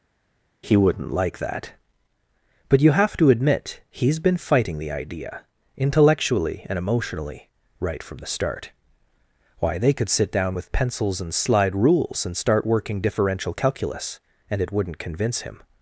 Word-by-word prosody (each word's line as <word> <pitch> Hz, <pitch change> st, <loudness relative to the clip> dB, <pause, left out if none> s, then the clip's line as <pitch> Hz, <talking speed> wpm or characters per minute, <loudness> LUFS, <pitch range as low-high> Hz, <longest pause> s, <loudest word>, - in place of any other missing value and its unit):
He 105 Hz, -, +4 dB
wouldn't 100 Hz, -1 st, +2 dB
like -, -, -2 dB
that. -, -, -6 dB, 1.0 s
But 135 Hz, 0 st, +6 dB
you 155 Hz, 0 st, +8 dB
have 205 Hz, +6 st, +2 dB
to 160 Hz, -4 st, +6 dB
admit 130 Hz, +4 st, +2 dB
he's 145 Hz, +6 st, 0 dB
been 180 Hz, +2 st, +2 dB
fighting 115 Hz, -, +1 dB
the 75 Hz, 0 st, -7 dB
idea, 75 Hz, -, -8 dB, 0.4 s
intellectually 150 Hz, +2 st, +3 dB
and 95 Hz, -, -2 dB
emotionally, 90 Hz, -7 st, -4 dB, 0.3 s
right -, -, -5 dB
from -, -, -14 dB
the -, -, -15 dB
start. -, -, -4 dB, 0.9 s
Why, -, -, -1 dB
they 140 Hz, +5 st, +3 dB
could 135 Hz, -, -3 dB
sit 110 Hz, +2 st, +2 dB
down 95 Hz, -2 st, 0 dB
with 90 Hz, 0 st, -8 dB
pencils 110 Hz, -7 st, -2 dB
and 85 Hz, -3 st, -6 dB
slide 100 Hz, +2 st, +3 dB
rules 140 Hz, -, +2 dB
and 90 Hz, 0 st, -6 dB
start 110 Hz, 0 st, +2 dB
working 110 Hz, -2 st, -1 dB
differential 100 Hz, -2 st, -1 dB
calculus -, -, -3 dB, 0.3 s
and 100 Hz, -2 st, -3 dB
it 90 Hz, -, -2 dB
wouldn't 90 Hz, -6 st, -4 dB
convince 105 Hz, +8 st, -3 dB
him." -, -, -14 dB
110 Hz, 155 wpm, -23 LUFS, 95-135 Hz, 1.0 s, you